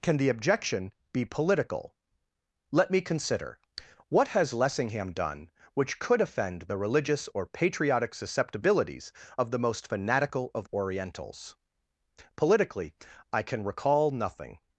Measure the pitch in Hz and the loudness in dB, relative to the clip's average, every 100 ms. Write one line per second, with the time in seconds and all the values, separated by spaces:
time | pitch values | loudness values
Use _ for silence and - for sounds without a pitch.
0 | - 151 135 117 127 220 - 104 95 _ | 2 4 2 2 2 0 0 -4 -4 _
1 | _ 127 117 - 165 180 117 - - _ | _ -4 -2 -2 2 2 0 -6 -8 _
2 | _ _ _ _ _ _ _ 180 180 190 | _ _ _ _ _ _ _ 2 4 2
3 | 180 160 - 117 65 - _ - - - | 2 -2 0 -2 -4 -14 _ -20 -20 -20
4 | _ 175 269 208 156 117 135 - 117 107 | _ 4 4 2 2 2 0 2 -4 -4
5 | 95 90 80 73 - _ - - 135 - | -4 -2 -4 -4 -14 _ -6 -2 0 -2
6 | - 240 196 - 98 90 87 98 101 143 | 0 2 2 -2 -4 -6 -6 -2 2 2
7 | 143 143 - 101 90 - 175 - 147 123 | 2 -2 -2 -6 -6 0 0 2 2 2
8 | 117 - 104 - 127 107 165 196 98 64 | 0 -6 -4 -2 -2 0 2 2 0 -6
9 | - - - - 117 120 117 110 - 104 | -16 -20 -10 -4 -2 0 0 -2 -4 -4
10 | 101 131 143 127 127 - 101 101 95 95 | 2 2 2 -2 -4 -6 -4 -2 -2 -2
11 | 95 - 57 - - - _ _ _ _ | -6 -8 -14 -14 -18 -20 _ _ _ _
12 | _ - - - 156 214 190 - 80 _ | _ -20 -20 0 4 6 4 -2 -8 _
13 | - - - 113 107 117 101 - 139 147 | -20 -20 -4 -4 -2 -4 -4 -2 2 4
14 | 151 131 101 - 64 52 _ | 2 0 -4 -6 -16 -16 _